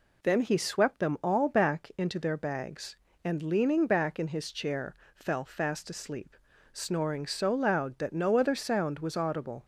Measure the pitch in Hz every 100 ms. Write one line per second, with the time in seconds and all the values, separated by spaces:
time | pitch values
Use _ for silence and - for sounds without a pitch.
0 | _ _ 170 202 240 190 - - 220 _
1 | 160 147 180 208 285 240 170 151 - -
2 | 180 170 160 156 147 135 - 151 - -
3 | _ _ 175 165 156 185 254 311 294 185
4 | 156 - 160 156 - - 147 139 127 -
5 | - _ - 135 143 - 151 151 - 170
6 | - 143 - - _ _ _ - - 170
7 | 156 147 147 - 196 254 247 180 135 131
8 | 147 165 180 233 262 269 - 220 160 147
9 | 160 170 165 156 135 120